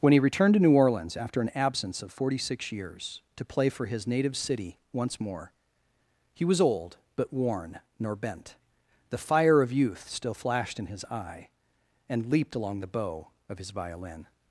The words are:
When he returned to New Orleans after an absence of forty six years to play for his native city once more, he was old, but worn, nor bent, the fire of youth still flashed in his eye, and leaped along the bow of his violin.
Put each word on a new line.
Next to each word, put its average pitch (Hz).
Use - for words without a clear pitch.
When 147
he 143
returned 190
to 214
New 165
Orleans 120
after 120
an 113
absence 127
of 98
forty 135
six -
years 92
to 117
play 135
for 127
his 107
native 131
city 107
once 123
more, 92
he -
was 175
old, 104
but -
worn, 110
nor 107
bent, 98
the 120
fire 156
of 123
youth 127
still -
flashed 120
in 101
his 101
eye, 92
and 117
leaped 156
along 101
the 98
bow 92
of 98
his 92
violin. 87